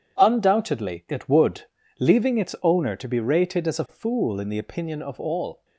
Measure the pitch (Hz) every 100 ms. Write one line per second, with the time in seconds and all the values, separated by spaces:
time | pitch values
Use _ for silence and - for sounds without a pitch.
0 | _ - 214 240 190 214 220 120 101 87
1 | _ 135 - 151 123 87 - _ _ _
2 | - 233 247 240 180 - 170 180 131 98
3 | 123 120 113 160 180 185 165 151 143 _
4 | 226 247 143 101 101 107 - - 165 151
5 | 143 - 156 175 107 - _